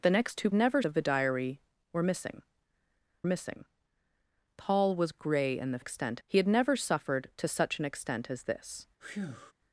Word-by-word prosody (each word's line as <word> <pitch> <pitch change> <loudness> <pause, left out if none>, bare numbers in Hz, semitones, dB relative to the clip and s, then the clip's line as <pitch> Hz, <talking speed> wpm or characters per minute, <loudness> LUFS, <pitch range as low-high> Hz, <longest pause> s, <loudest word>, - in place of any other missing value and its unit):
The 180 - +7
next 210 +6 +3
two 215 - +1
never 250 +6 +5
of 150 - -1
the 160 - +2
diary 135 -1 +1 0.3
were 170 0 0
missing 180 0 -2 0.8
missing. 180 0 -3 0.9
Paul 195 -1 +3
was 170 -2 +1
gray 140 -4 0
in 130 0 -4
the 125 - -4
extent. 125 -2 -6
He 195 - +2
had 195 +1 +5
never 250 +6 +5
suffered 150 - -1
to 165 - -1
such 165 +1 0
an 150 - -1
extent 135 -4 -5
as 130 -1 -6
this. - - -6
160 Hz, 160 wpm, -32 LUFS, 135-195 Hz, 0.9 s, The